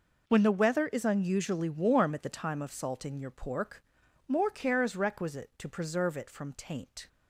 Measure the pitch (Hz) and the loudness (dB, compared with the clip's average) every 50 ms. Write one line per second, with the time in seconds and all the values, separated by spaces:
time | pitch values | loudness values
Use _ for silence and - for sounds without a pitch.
0 | _ _ _ _ _ _ 233 220 202 214 202 185 214 226 247 302 311 - - 247 | _ _ _ _ _ _ 6 6 6 6 6 6 4 4 4 2 0 0 -2 0
1 | 220 220 202 202 185 175 185 196 175 - 190 165 165 165 147 151 170 214 269 269 | 0 2 2 2 2 2 0 0 0 0 -2 -2 -2 -2 -2 0 2 4 6 6
2 | 190 151 151 147 - - - - - 160 151 143 143 147 - - - 131 131 - | 4 4 0 -4 -8 -10 -10 -6 -6 -4 -4 -4 -6 -8 -8 -6 -4 -4 -6 -6
3 | - 143 139 139 135 131 _ - - 135 127 147 214 - - - _ _ _ _ | -6 -8 -8 -8 -8 -10 _ -10 -8 -6 -4 -4 -4 -6 -8 -20 _ _ _ _
4 | _ _ _ _ _ - 262 320 392 427 - - - 262 247 254 254 233 - 180 | _ _ _ _ _ -2 0 0 0 0 -2 -2 -2 0 2 2 0 0 0 -2
5 | 196 208 208 - 180 160 143 139 - - _ - - 147 - - 165 156 160 180 | -2 -2 -2 -4 -6 -6 -6 -8 -14 -14 _ -12 -12 -10 -6 -6 -6 -4 -2 0
6 | 180 180 151 143 120 - - - 147 143 139 - - - 156 123 - _ _ - | 0 0 -2 -4 -12 -12 -12 -12 -12 -10 -10 -14 -12 -10 -8 -10 -10 _ _ -18
7 | - _ _ _ _ | -18 _ _ _ _